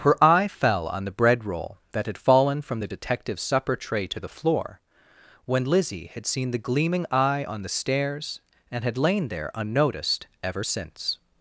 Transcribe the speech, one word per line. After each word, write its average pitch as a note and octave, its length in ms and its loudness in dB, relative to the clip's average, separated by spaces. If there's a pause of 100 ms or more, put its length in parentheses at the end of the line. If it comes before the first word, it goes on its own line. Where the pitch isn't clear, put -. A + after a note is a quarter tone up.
Her C#3+ 220 6
eye F3 240 6
fell G2 400 0
on G2 180 -6
the G2 60 -6
bread A#2 340 4
roll F2 320 -6 (140)
that G#2+ 160 -2
had G2+ 100 -8
fallen C#3 460 4
from A2+ 180 -6
the G#2 80 -4
detective's - 560 -6
supper C3 340 0
tray G#2 300 -4
to G2+ 140 -10
the F#2+ 80 -10
floor - 520 -4 (640)
when B2+ 200 0
Lizzie C3 500 0
had G2 100 -10
seen B2+ 280 -2
the A#2+ 80 -2
gleaming D#3+ 500 0
eye C#3 380 2
on G#2 160 -6
the F#2 40 -8
stairs C#3+ 720 -4 (320)
and A#2+ 140 -4
had A#2+ 120 -2
lain D#3+ 320 2
there D#2 280 -4
unnoticed A2 720 0 (160)
ever F#2 200 -4
since. - 540 -6 (240)